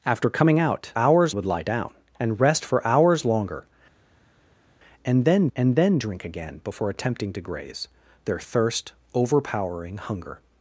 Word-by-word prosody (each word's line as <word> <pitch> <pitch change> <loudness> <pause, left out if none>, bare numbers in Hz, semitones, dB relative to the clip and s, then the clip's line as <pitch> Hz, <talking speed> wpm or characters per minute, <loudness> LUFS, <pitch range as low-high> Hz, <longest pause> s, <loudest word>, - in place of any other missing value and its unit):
After - - 0
coming 155 0 +4
out, 160 -2 -1
hours 155 +5 +5
would 100 -1 -5
lie 85 -3 -2
down - - -4 0.2
and 115 -2 -2
rest 145 +4 +4
for 125 -3 -1
hours 155 +5 +5
longer, 110 -5 -2 1.4
and 125 0 +3
then 180 +1 +5
and 125 0 +2
then 180 +1 +4
drink 105 -8 -6
again 80 -3 -11
before 105 - -5
attempting 110 -1 -4
to - - -8
graze, - - -9 0.4
their - - -3
thirst 115 -1 -2 0.2
overpowering 105 -8 -1
hunger. 100 -5 -10
120 Hz, 145 wpm, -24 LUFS, 100-150 Hz, 1.4 s, hours